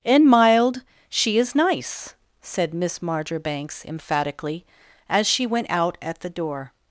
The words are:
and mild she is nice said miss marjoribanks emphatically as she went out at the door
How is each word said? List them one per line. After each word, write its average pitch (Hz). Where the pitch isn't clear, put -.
and 285
mild 233
she -
is 240
nice 302
said 165
miss 170
marjoribanks 156
emphatically 156
as 208
she -
went 233
out 175
at 165
the 180
door 147